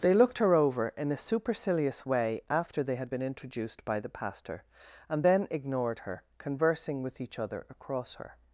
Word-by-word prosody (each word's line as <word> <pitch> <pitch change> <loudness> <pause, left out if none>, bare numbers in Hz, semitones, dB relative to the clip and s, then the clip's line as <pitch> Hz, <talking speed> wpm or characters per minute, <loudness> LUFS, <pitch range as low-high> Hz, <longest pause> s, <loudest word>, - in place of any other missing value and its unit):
They 180 +1 +6
looked 245 +3 +7
her 195 -7 +6
over 130 -7 +3
in 145 0 -2
a 145 - -1
supercilious 185 - +1
way 115 -4 +1
after 155 -1 0
they 130 -2 -2
had 130 0 -7
been 130 0 -4
introduced 130 -4 -6
by 110 -1 -1
the - - -9
pastor, - - -8 0.5
and 155 +1 -1
then 185 +2 +6
ignored 130 -6 -2
her, 95 -2 -9
conversing 155 0 +1
with 130 0 -7
each 125 - -7
other - - -5
across 130 -3 -6
her. - - -15
140 Hz, 185 wpm, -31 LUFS, 125-165 Hz, 0.5 s, looked